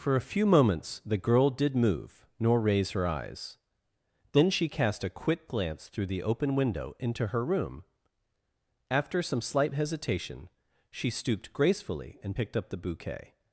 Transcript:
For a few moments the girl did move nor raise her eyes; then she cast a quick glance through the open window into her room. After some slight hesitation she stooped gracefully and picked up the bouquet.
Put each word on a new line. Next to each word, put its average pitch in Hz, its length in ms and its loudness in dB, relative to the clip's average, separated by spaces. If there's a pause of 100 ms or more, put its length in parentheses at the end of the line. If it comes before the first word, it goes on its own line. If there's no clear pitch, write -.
For 135 140 2
a 127 40 4
few 202 280 0
moments 123 580 4
the 104 140 0
girl 127 320 4
did 139 240 -2
move 92 500 0 (140)
nor 117 200 4
raise 101 300 2
her 92 160 -2
eyes; 69 540 -6 (720)
then 156 180 6
she 175 180 -2
cast 117 360 -2
a 92 80 -4
quick - 360 -4
glance 87 420 -4
through 98 180 -4
the 92 160 -4
open 139 320 -2
window 92 440 -2
into 117 280 -4
her 117 180 -2
room. 120 380 -4 (1040)
After 143 320 -2
some 131 200 -2
slight 143 340 0
hesitation 143 760 -4 (400)
she - 220 -4
stooped - 420 -4
gracefully 113 720 -2
and 98 120 -6
picked 113 240 -4
up 101 120 -4
the 98 80 -6
bouquet. 82 580 -8 (180)